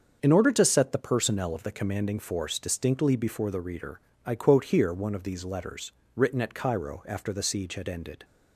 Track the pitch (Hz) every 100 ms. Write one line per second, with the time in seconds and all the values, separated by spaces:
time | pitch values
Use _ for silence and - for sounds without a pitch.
0 | _ _ 143 170 240 226 185 - 131 -
1 | - 123 - 101 87 80 104 - 101 98
2 | 101 104 - 87 78 - - - 127 131
3 | 147 127 110 - 104 95 90 85 69 -
4 | _ _ - 120 - 139 - 185 92 87
5 | 104 101 95 90 92 92 - - - _
6 | _ - 127 131 113 - 131 110 71 73
7 | - 101 - 98 - 104 90 - 92 87
8 | 76 76 - _ _